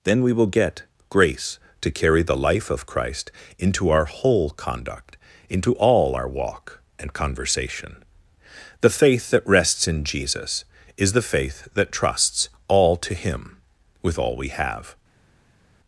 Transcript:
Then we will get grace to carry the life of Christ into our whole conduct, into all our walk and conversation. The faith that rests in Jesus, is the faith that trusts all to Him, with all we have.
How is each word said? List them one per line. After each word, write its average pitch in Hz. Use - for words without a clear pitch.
Then 117
we 123
will 113
get 92
grace 85
to 82
carry 82
the 71
life 73
of 65
Christ -
into 92
our 78
whole 98
conduct, -
into 95
all 98
our 64
walk 65
and -
conversation. 67
The 117
faith 131
that -
rests 92
in 78
Jesus, -
is 98
the 117
faith -
that -
trusts -
all 90
to -
Him, 71
with 85
all 60
we 69
have. 64